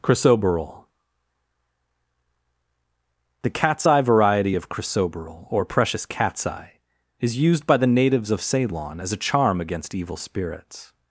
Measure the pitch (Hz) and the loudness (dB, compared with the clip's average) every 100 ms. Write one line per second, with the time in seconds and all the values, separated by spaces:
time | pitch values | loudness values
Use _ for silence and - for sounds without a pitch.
0 | - 123 135 117 98 85 78 - _ _ | 2 2 4 4 2 -2 -6 -14 _ _
1 | _ _ _ _ _ _ _ _ _ _ | _ _ _ _ _ _ _ _ _ _
2 | _ _ _ _ _ _ _ _ _ _ | _ _ _ _ _ _ _ _ _ _
3 | _ _ _ _ 127 - 160 151 170 143 | _ _ _ _ -6 0 0 2 4 4
4 | 123 110 104 104 98 95 - - - 107 | 6 6 6 4 2 -2 -4 -10 -4 -2
5 | 90 82 80 82 - 107 92 - 113 - | -2 -4 -12 -14 -4 -4 0 0 0 -4
6 | - - 107 - - 76 - _ _ _ | -10 -4 -4 -2 -8 -8 -16 _ _ _
7 | _ _ 120 117 160 165 - 135 127 123 | _ _ -4 0 2 2 2 2 4 4
8 | 131 127 104 104 - 135 120 82 73 82 | 4 2 0 -4 -2 -2 -2 -6 -10 -10
9 | 92 104 - 143 127 90 82 85 - 98 | -8 -6 -2 0 2 0 -4 -8 -8 -8
10 | 85 80 - 104 87 80 _ - - _ | -8 -10 -10 -8 -8 -10 _ -20 -20 _
11 | _ | _